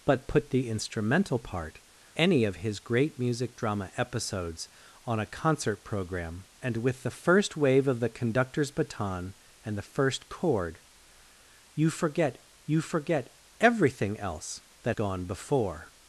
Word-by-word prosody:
But 140 -2 +3
put 150 -1 +2
the 130 -2 +1
instrumental 115 - +1
part 85 -7 -9 0.4
any 160 -7 +6
of 100 -4 -2
his 110 -2 -4
great 130 +6 +1
music 125 -1 -2
drama 105 -5 -2
episodes 85 -3 -3 0.4
on 115 -1 -1
a 105 - -2
concert 150 -10 0
program, 90 -3 -6 0.2
and 120 -3 -2
with 130 +3 -1
the 125 - -2
first 200 - +4
wave 135 -2 +6
of 125 -4 +2
the 120 - +2
conductor's 130 +5 0
baton 95 - -4 0.3
and 105 -2 -5
the 100 - -5
first 135 +2 0
chord, 95 - -1 1.0
you 155 +2 +4
forget 160 -5 0 0.2
you 155 +2 +3
forget 160 -4 -2 0.2
everything 145 - +5
else 95 -7 -7 0.2
that - - 0
gone 95 -4 -2
before! - - -2
125 Hz, 140 wpm, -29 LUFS, 105-145 Hz, 1.0 s, any